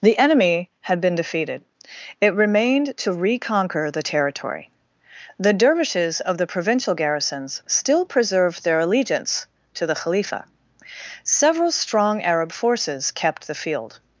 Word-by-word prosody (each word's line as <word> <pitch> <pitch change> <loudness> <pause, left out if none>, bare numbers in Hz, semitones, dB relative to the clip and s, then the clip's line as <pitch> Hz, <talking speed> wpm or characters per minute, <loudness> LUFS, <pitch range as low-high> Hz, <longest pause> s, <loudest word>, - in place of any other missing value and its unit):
The 220 +1 +6
enemy 185 - +4
had 185 -1 -1
been 180 0 +1
defeated. 165 -2 -4 0.6
It 205 0 +4
remained 230 +7 +2
to 200 - -2
reconquer 190 -5 -1
the 155 - -4
territory. 145 -2 -3 0.7
The 205 +2 +3
Dervishes 205 - +2
of 185 -1 -3
the 180 - 0
provincial 210 +3 0
garrisons 145 -3 -2
still 325 +7 +2
preserved 190 - +1
their 165 -2 +2
allegiance 225 +10 0 0.3
to 170 - -3
the 160 - 0
Khalifa. 185 +6 -3 0.8
Several 330 +3 +3
strong 210 -7 +1
Arab 165 -1 0
forces 215 - -1
kept - - -3
the - - -8
field. - - -6
190 Hz, 130 wpm, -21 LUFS, 165-235 Hz, 0.8 s, The